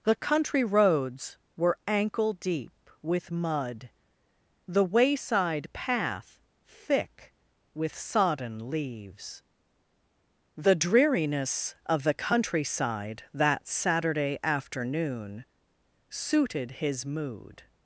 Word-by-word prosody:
The 220 0 +4
country 300 -1 +1
roads 165 - +2 0.2
were 175 +1 +2
ankle 215 +1 +1
deep 175 - -6
with 175 +3 -2
mud, 145 -9 -4 0.8
the 195 +2 +4
wayside 205 - +2
path 245 -9 -3 0.2
thick - - -3 0.4
with 160 0 -4
sodden 130 - -1
leaves. 115 -10 -7 1.1
The 190 +5 +6
dreariness 170 - +3
of 160 -4 0
the 150 -1 +2
countryside 120 - -1
that 150 0 +2
Saturday 160 -5 0
afternoon 130 -6 -3 0.6
suited 260 - 0
his 140 -2 -3
mood. 140 -7 -8
155 Hz, 85 wpm, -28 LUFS, 135-200 Hz, 1.1 s, The